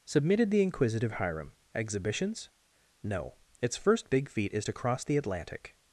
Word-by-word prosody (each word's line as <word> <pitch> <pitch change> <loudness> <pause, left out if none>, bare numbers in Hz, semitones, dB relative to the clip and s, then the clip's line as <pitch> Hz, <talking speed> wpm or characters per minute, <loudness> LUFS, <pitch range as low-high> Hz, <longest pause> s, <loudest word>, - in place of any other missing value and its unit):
submitted 200 +9 +4
the 210 -1 +6
inquisitive 120 - +1
Hiram, 80 -7 -4 0.2
"exhibitions?" 110 - -2 0.5
"No. - - -5 0.3
It's - - 0
first 220 +2 +3
big 135 +1 +2
feat 100 -3 -2
is 105 -1 -1
to 110 - -2
cross 125 +1 -1
the 145 - +1
Atlantic." 95 - -5
125 Hz, 150 wpm, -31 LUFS, -, 0.5 s, the